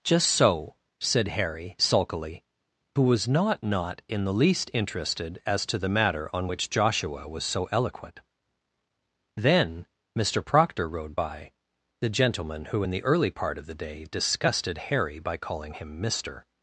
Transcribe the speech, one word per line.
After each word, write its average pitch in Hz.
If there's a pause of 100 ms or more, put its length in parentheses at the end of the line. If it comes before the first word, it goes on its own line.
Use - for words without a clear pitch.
"Just -
so," 87 (240)
said 104
Harry, 85
sulkily, 85 (520)
who 139
was 120
not 175
not 95
in 104
the 95
least 147
interested 87
as 101
to 113
the 92
matter 95
on 92
which 90
Joshua 85
was 78
so 92
eloquent. 110 (1120)
Then 104 (300)
Mister -
Proctor 147
rode 78
by, 78 (500)
the 117
gentleman 82
who 104
in 92
the 92
early 143
part 76
of 73
the 80
day 78
disgusted -
Harry 78
by 85
calling 78
him 78
"mister." 87 (180)